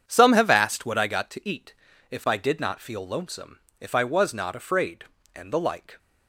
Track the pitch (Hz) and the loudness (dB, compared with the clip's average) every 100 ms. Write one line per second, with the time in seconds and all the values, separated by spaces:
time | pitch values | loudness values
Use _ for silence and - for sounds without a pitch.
0 | _ - 247 226 226 107 104 - 120 110 | _ 6 8 8 6 4 4 -2 -4 -2
1 | 104 98 - - 208 165 - _ _ _ | 0 -2 -6 -10 -10 -10 -14 _ _ _
2 | _ 127 - 110 131 160 113 - - 104 | _ -4 -2 0 0 -2 -4 -6 -10 -10
3 | 92 123 180 - - - _ _ - 123 | -6 -8 -8 -14 -16 -20 _ _ -4 -2
4 | 123 170 202 110 90 117 - 185 123 - | 0 0 0 -2 -6 -8 -4 -2 -2 -8
5 | - _ _ - 87 151 165 87 - - | -20 _ _ -18 -6 -2 -2 -6 -14 -20
6 | _ _ | _ _